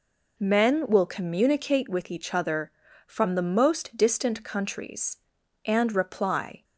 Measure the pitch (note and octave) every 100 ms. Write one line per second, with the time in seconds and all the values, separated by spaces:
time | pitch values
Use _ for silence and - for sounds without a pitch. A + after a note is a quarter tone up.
0 | _ _ _ _ G3 G3+ A3+ D4+ B3+ G#3
1 | F3 - F3 E3+ B3+ D4 - C#4 B3+ F3+
2 | - E3+ - F3+ E3 D#3 D3+ _ _ -
3 | _ - F#3+ F3+ F3 F#3+ C#4 D#4+ - A#3
4 | A#3 - B3 A3 - G3+ G3 - - -
5 | - - _ _ _ _ - A3 A#3+ G3
6 | F3+ - F#3+ D3+ - - _